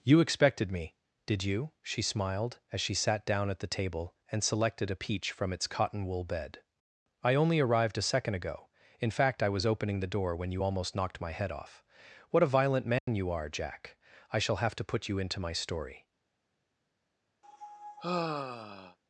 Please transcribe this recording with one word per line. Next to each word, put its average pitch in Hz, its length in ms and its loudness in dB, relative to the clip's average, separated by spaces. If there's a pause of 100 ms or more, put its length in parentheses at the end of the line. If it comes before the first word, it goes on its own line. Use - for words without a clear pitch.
"You 143 160 10
expected 139 520 4
me, 85 240 -6 (320)
did 98 160 0
you?" 101 300 -2 (100)
she - 180 -4
smiled, 101 560 -2 (140)
as 104 100 -4
she 104 140 -2
sat 107 280 0
down 101 280 0
at 95 80 -4
the - 140 -6
table 87 420 -4 (160)
and 107 120 0
selected 110 460 0
a 95 60 -2
peach - 380 -4
from 95 200 -2
its - 160 -4
cotton 104 380 -2
wool 90 180 -4
bed. 80 360 -6 (640)
"I 127 120 4
only 160 260 4
arrived 113 380 4
a 104 40 0
second - 320 0
ago, 87 360 -6 (300)
in 113 100 0
fact 135 320 2
I 104 80 4
was 98 160 0
opening 104 340 0
the 95 80 -2
door 92 280 0
when 90 160 -4
you 92 120 -2
almost 95 320 -2
knocked 95 260 -4
my 85 120 -4
head 95 180 -4
off. - 320 -12 (480)
What 170 140 6
a 131 100 2
violent 131 320 4
man 117 300 2
you 90 160 0
are, 78 160 -4
Jack! - 480 -8 (340)
I 113 80 0
shall 107 180 0
have 110 200 0
to 110 80 -6
put - 240 -4
you 98 100 0
into 95 220 -4
my 85 120 -4
story." 76 540 -6 (3000)